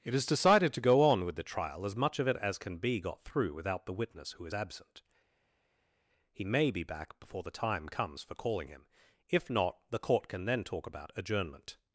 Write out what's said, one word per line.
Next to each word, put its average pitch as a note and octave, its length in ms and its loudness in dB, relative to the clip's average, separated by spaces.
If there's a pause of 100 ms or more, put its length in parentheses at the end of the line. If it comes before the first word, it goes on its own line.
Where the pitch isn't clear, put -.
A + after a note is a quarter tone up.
It A#2 120 -2
is C3+ 100 2
decided F#3 480 6
to C3 80 -6
go B2 220 8
on A#2 220 6
with F2 100 -4
the E2 80 -6
trial E2 420 -6
as G2+ 100 -4
much C#3 220 0
of C3 100 2
it B2+ 100 2
as G2+ 200 -2
can F#2 200 -8
be A#2+ 220 -2
got F2 240 -6
through G#2 300 -2
without F#2+ 320 -4
the F#2+ 80 -6
witness F#2 400 -8
who E2+ 140 -12
is E2 80 -6
absent. - 480 -10 (1300)
He - 120 -8
may C3 260 2
be F2 140 -4
back D#2 340 -10
before - 240 -10
the F2 80 -10
time F#2 380 -4
comes D#2 340 -6
for - 140 -14
calling F#2+ 320 -4
him. C#2 180 -18 (420)
If - 220 0
not, G2 280 2 (120)
the A2+ 80 -4
Court - 300 2
can F#2 160 -6
then A#2 180 0
talk - 240 -6
about D#2 300 -12
adjournment. F#2 600 -4 (180)